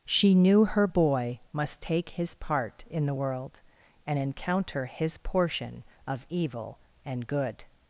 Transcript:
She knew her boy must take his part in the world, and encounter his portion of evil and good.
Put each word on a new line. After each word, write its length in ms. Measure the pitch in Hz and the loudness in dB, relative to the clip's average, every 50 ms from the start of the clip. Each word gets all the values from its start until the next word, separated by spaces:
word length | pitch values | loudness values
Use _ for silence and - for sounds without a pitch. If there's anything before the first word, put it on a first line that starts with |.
| _ | _
She 300 | - - - - 202 190 | -2 2 4 6 8 8
knew 300 | 185 180 185 196 208 220 | 8 8 8 8 6 6
her 220 | 196 - 214 202 | 4 4 2 2
boy 540 | 190 - 180 165 151 139 127 120 120 123 - - _ | 2 4 2 4 4 2 0 -2 -4 -6 -8 -12 _
must 280 | - 151 147 143 - _ | -6 -4 -4 -4 -6 _
take 300 | - - 165 170 170 - | -4 -2 -2 -2 -2 -4
his 240 | - - 170 165 - | -6 -6 -6 -6 -6
part 500 | _ - - 156 139 120 104 _ - - - | _ -4 -2 -2 -2 -2 -4 _ -16 -18 -8
in 160 | - 160 147 | -4 -2 -2
the 80 | 143 | -2
world, 500 | 143 135 139 135 131 127 131 135 _ - _ _ _ _ _ _ _ _ _ | -2 -2 -4 -4 -4 -6 -8 -12 _ -20 _ _ _ _ _ _ _ _ _
and 120 | - 147 | -4 -2
encounter 680 | 143 135 139 131 - - - 180 196 - - - 143 127 | -2 -2 -2 -6 -6 -4 0 0 0 -2 -2 -4 -6 -6
his 320 | 123 - - 160 160 - | -6 -4 -4 -4 -4 -4
portion 680 | - _ - - 185 175 160 - - 120 120 120 120 120 - _ _ - | -4 _ -2 0 0 0 0 -2 -6 -8 -10 -12 -14 -18 -20 _ _ -8
of 200 | - 135 123 - - | -8 -8 -8 -8 -6
evil 500 | 170 180 170 139 117 117 107 104 - _ _ _ _ _ _ | -4 -2 -2 -2 -4 -8 -10 -10 -12 _ _ _ _ _ _
and 220 | 143 131 123 117 | -8 -6 -6 -6
good. 380 | - 143 143 135 117 107 - - _ _ _ _ | -4 -2 -2 -2 -2 -6 -10 -18 _ _ _ _